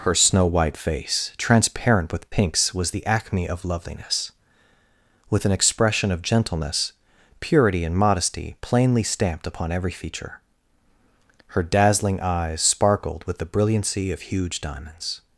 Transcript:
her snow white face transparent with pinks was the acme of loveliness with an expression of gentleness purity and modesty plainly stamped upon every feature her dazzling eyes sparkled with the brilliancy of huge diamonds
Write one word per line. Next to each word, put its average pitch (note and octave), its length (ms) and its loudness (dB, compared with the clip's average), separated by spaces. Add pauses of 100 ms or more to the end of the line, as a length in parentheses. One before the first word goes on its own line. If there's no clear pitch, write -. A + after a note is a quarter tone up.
her F2+ 140 0
snow F#2+ 320 4
white E2 300 2
face - 600 -4
transparent G#2+ 720 2
with - 200 -8
pinks - 440 0
was F2+ 180 -2
the - 140 -8
acme G#2 440 -2
of F2+ 160 -6
loveliness - 640 -6 (1000)
with G#2 160 0
an G2+ 60 4
expression G#2+ 580 2
of F2 120 -2
gentleness F2 720 -2 (480)
purity G#2 420 2
and E2 140 -2
modesty F2+ 640 0
plainly B2 420 2
stamped E2+ 420 -2
upon E2+ 280 -4
every F2+ 180 -2
feature - 480 -12 (1080)
her - 160 -2
dazzling G2+ 580 2
eyes E2+ 400 -2
sparkled F2+ 640 2
with - 140 -6
the E2+ 60 -4
brilliancy G#2 680 0
of - 80 -8
huge F#2 400 -4
diamonds D2+ 580 -10 (180)